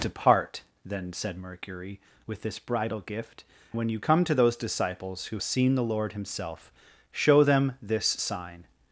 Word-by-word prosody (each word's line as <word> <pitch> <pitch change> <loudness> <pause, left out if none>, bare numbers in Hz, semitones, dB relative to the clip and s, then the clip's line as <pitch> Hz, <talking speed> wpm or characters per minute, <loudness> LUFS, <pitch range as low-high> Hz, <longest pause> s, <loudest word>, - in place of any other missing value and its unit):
'Depart,' - - +3 0.2
then 95 -2 -7
said 90 0 -5
Mercury, 95 +1 -11 0.3
'with 110 -1 -8
this 110 -1 -5
bridal 110 -2 -3
gift, 110 +3 -9 0.3
when 115 0 -1
you 110 -1 -3
come 155 - +4
to 165 -3 +1
those 120 -4 +4
disciples 95 -5 -4
who 110 - -6
seen 130 +4 +2
the 125 - +1
Lord 110 -1 -2
himself, 95 -5 -8 0.4
show 150 0 +7
them 135 -2 +3
this 110 0 0
sign.' 85 -1 -3
110 Hz, 155 wpm, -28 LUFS, 95-120 Hz, 0.4 s, show